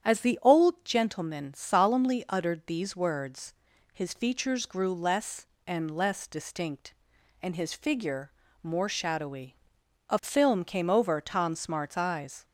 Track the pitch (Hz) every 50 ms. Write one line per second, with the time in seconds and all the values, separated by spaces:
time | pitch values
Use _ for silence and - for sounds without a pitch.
0 | _ 214 226 - - 247 233 - - 247 285 320 339 349 339 _ _ - - 233
1 | 226 208 - - 165 160 156 147 143 139 143 - - - - 180 190 208 240 254
2 | 254 254 254 240 - - 190 190 170 170 170 160 _ - 170 165 190 196 - 180
3 | 180 175 156 143 139 131 131 - - - _ _ _ _ _ _ _ _ _ -
4 | 185 175 - - 240 240 247 - - 269 262 247 - - - 185 190 185 185 170
5 | 170 175 180 208 - - - - - _ _ _ _ - 180 165 160 156 151 165
6 | 190 202 185 - - - - - - - - - 175 160 143 - _ - _ _
7 | _ _ _ _ _ _ _ _ - 185 170 165 170 160 - - - 302 302 247
8 | 214 151 135 131 139 - _ _ _ _ _ _ - 165 165 175 190 208 - -
9 | - 170 160 156 151 143 139 135 131 127 _ _ _ _ _ _ _ _ _ _
10 | _ - - 208 - - - 285 285 277 226 185 170 - - 185 170 175 190 226
11 | 226 185 160 147 - - - 190 175 165 160 - - - 160 156 147 139 - 180
12 | 175 180 175 151 143 131 - - - _